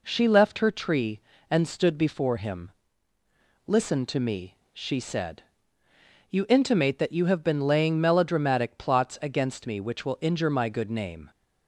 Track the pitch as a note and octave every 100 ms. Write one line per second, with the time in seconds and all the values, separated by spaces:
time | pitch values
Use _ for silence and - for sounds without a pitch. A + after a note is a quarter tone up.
0 | - - A#3 G#3 G#3 - A3 - - D3+
1 | A2 G#2+ _ _ _ E3 D#3+ - F3+ D3
2 | D#3 - C3 A#2 G#2 F2+ F2 _ _ _
3 | _ _ _ _ _ _ - G#3 - C#3+
4 | B2 C#3 A#2+ G2 F#2 _ _ - - C3+
5 | - A#2 F2 - _ _ _ _ _ _
6 | _ _ _ F#3+ G3 C4 C4 G#3 C#3 C3+
7 | D#3 E3 F3 F#3 D#3 D3 C#3 D3+ D#3+ D#3+
8 | E3 E3+ F3 E3 C#3+ B2+ A#2+ - - B2+
9 | B2+ - D3 C3+ C3 - B2 G#2 G#2 A#2+
10 | C#3 B2+ D#3+ E3+ D#3+ C#3 A#2 G#2+ G#2+ A2+
11 | F#2+ E2 D2 _ _ _